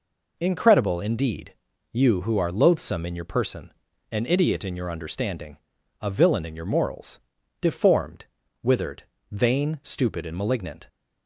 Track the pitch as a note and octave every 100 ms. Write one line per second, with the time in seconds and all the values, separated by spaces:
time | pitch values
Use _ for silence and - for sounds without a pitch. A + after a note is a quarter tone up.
0 | _ _ _ _ F3+ F3 A#3 F3+ G#2 F2
1 | G#2 A2+ C3+ D#2+ - _ _ _ _ A#2
2 | C3 F#2+ G2 G#2+ F2 F#2+ D3+ E3+ - F2+
3 | E2+ F2 E2+ B2 G#2+ E2+ D#2+ _ _ _
4 | _ A2 B2 F3+ C#3+ E2+ G2 F2+ F2+ E2
5 | D#2+ - A2+ E2+ D#2 D2+ _ _ _ _
6 | G#2 G2 F3 A2 D#2+ D#2+ E2+ D3 G2 -
7 | - - _ _ _ _ E3+ - G3 B2+
8 | D2+ D#2+ - _ _ _ A#2 A#2+ D#2+ C#2+
9 | _ _ _ G2+ A#2+ C3 D3 D#3 - -
10 | A#2+ F2 D#2+ E2+ G#2 B2+ F2+ C#2 - _
11 | _ _